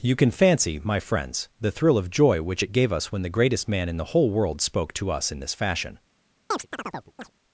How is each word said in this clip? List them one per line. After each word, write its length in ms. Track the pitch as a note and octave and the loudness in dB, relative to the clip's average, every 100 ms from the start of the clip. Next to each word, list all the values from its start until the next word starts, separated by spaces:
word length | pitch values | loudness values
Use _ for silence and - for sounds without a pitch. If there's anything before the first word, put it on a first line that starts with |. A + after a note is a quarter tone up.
You 120 | B2 | 2
can 160 | B2+ C3 | 4 4
fancy, 500 | - F#3+ E3+ - D2+ | 6 4 4 0 -2
my 160 | F2+ G2+ | -2 -2
friends, 480 | - G#2 C2 - - _ | -2 -4 -2 -8 -10 _
the 120 | G#2+ | -4
thrill 240 | - D#3+ | 2 4
of 140 | A#2 F2+ | 4 0
joy 320 | D3 D3 F2 | 4 4 4
which 220 | E2 F#2 | -2 -4
it 100 | G2 | -2
gave 220 | A#2 B2+ | 0 2
us 180 | E2 - | 0 -4
when 100 | G2+ | -6
the 140 | F2+ | -4
greatest 320 | G#2+ B2+ A#2 - | 2 2 0 -2
man 220 | G2 F2 | -2 -2
in 80 | E2 | -4
the 180 | D#2 | 0
whole 160 | F3 C3 | 2 2
world 300 | G#2 F#2+ D2 | 2 -2 -2
spoke 320 | - G2+ D#2+ | -2 -2 -4
to 180 | - F#2+ | -4 -4
us 180 | D2 - | -2 -4
in 120 | C#2+ | -6
this 120 | C2 | -10
fashion. 460 | - G2+ F2 - - _ _ _ _ _ G4 - - - - - - - _ _ | -4 -4 -4 -6 -12 _ _ _ _ _ -8 -8 -12 -10 -12 -14 -20 -20 _ _